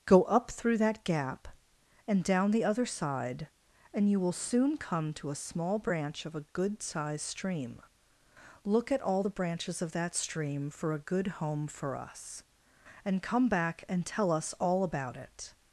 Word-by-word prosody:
Go 185 -2 +11
up 235 +4 +3
through 235 -1 +2
that 220 0 +2
gap, 145 -8 -2 0.6
and 200 -5 +3
down 190 +2 +4
the 225 +1 +4
other 230 +4 +3
side, 140 - -3 0.5
and 205 -2 +4
you 200 -1 +4
will 180 -1 +1
soon 260 - +2
come 160 - -2
to 150 - -8
a 140 - -4
small 175 +7 -2
branch 160 -7 -2
of 160 - -9
a 150 -1 -7
good 195 +7 -2
sized 150 -1 -3
stream; 160 -11 -5 0.8
look 230 +5 +2
at 270 - +3
all 195 0 +2
the 210 - 0
branches 175 -2 -3
of 175 -3 -3
that 170 0 -2
stream 145 -2 -2
for 155 +1 -3
a 150 -1 -5
good 190 +4 -1 0.2
home 150 -1 -2
for 150 - -5
us, - - -11 0.6
and 190 -2 0
come 240 +7 +3
back 165 -5 +1
and 180 -3 0
tell 205 -2 +1
us 155 0 0
all 185 +1 +2
about 140 -8 -4
it. - - -12
180 Hz, 180 wpm, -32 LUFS, 155-205 Hz, 0.8 s, Go